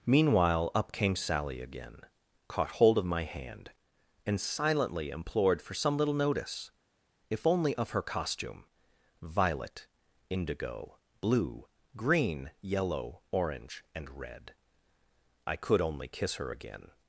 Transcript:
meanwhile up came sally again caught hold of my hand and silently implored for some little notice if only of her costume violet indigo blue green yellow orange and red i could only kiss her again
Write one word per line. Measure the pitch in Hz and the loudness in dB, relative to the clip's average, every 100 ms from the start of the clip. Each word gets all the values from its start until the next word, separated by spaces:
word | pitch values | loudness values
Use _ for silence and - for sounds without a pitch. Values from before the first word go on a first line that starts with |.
meanwhile | - 139 156 104 87 82 85 | 4 4 6 6 6 4 2
up | 107 - | 0 -2
came | - 101 92 | 0 0 0
sally | - 78 73 64 | 0 -2 -2 -6
again | 64 65 60 57 - _ _ _ _ | -8 -10 -12 -16 -20 _ _ _ _
caught | - 78 | -2 -2
hold | - 113 110 | 6 8 8
of | |
my | 92 85 | 2 -2
hand | 80 - 64 55 - - _ _ _ _ | -4 -8 -12 -14 -18 -20 _ _ _ _
and | - 101 | -2 0
silently | - - 151 151 123 82 73 | -2 -2 0 2 0 -2 -4
implored | 73 - 110 95 87 | -6 -2 4 4 4
for | - | -2
some | - 147 147 | -2 0 2
little | 147 | 2
notice | 147 143 143 - - - _ _ _ _ _ _ | 2 2 0 -4 -10 -12 _ _ _ _ _ _
if | 110 165 | 0 2
only | 180 147 123 | 4 2 0
of | 113 | -2
her | 104 | -2
costume | - - 80 - - 50 - _ _ _ _ _ | -2 -4 -4 -6 -8 -10 -18 _ _ _ _ _
violet | 82 85 92 73 58 - - _ _ _ _ | -4 2 2 2 -6 -12 -20 _ _ _ _
indigo | 92 78 71 64 57 - - _ _ | -2 -2 -4 -6 -6 -12 -16 _ _
blue | 104 123 73 57 - _ _ - | 2 2 2 -4 -16 _ _ -6
green | 117 170 110 73 69 _ | 0 2 2 -2 -8 _
yellow | 98 98 95 76 60 - _ | -4 -2 0 -2 -6 -12 _
orange | 98 82 67 57 - _ | 0 0 -4 -12 -18 _
and | - 78 | -12 -10
red | 67 60 57 58 - _ _ _ _ _ _ _ _ - | -10 -12 -12 -18 -20 _ _ _ _ _ _ _ _ -8
i | 78 | -6
could | - 101 | 2 2
only | 82 71 65 | 2 -2 -10
kiss | - - - | -6 -6 -4
her | 64 | -8
again | 58 55 50 50 _ | -8 -12 -16 -18 _